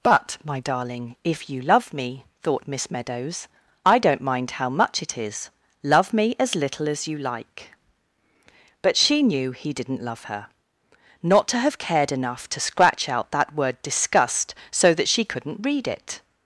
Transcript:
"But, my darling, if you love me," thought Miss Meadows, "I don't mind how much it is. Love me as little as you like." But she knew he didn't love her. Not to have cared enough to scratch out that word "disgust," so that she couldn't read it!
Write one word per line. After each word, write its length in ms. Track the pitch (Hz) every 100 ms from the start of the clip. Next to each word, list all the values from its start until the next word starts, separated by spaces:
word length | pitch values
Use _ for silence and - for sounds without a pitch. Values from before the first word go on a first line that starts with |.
"But, 360 | 247 196 - -
my 160 | 151 139
darling, 560 | 127 127 123 123 120 120
if 240 | 170 160 -
you 140 | 131
love 320 | 135 226 -
me," 320 | 147 123 127 _ _
thought 260 | 165 135 -
Miss 220 | 135 -
Meadows, 580 | 120 120 120 135 175 - _ _ _
"I 140 | 185 240
don't 220 | 202 139
mind 360 | 135 127 123 -
how 100 | 127
much 360 | 139 233 -
it 120 | 165
is. 360 | - 107 - - _ _ _
Love 280 | 143 151 190
me 240 | 220 220 -
as 160 | -
little 340 | 180 143 - 151
as 180 | 147 -
you 120 | 151
like." 560 | 135 117 - - - _ _ _ _ _ _ _ _ _ _ _
But 160 | 190 -
she 240 | - 294
knew 300 | 262 139 131
he 220 | 123 151
didn't 280 | 139 127 127
love 220 | 120 117
her. 240 | - 104 104 _ _ _ _ _ _ _
Not 260 | 170 202 -
to 100 | 247
have 180 | 269 -
cared 340 | - 165 143
enough 380 | 131 127 123 -
to 100 | 147
scratch 480 | - - 180 - -
out 220 | 123 -
that 240 | 147 -
word 260 | 151 135 131
"disgust," 720 | 147 - - 190 123 - - - -
so 240 | - 180
that 120 | 160 -
she 160 | -
couldn't 400 | 220 - 147 175
read 240 | 247 285 180
it! 340 | 98 - - _ _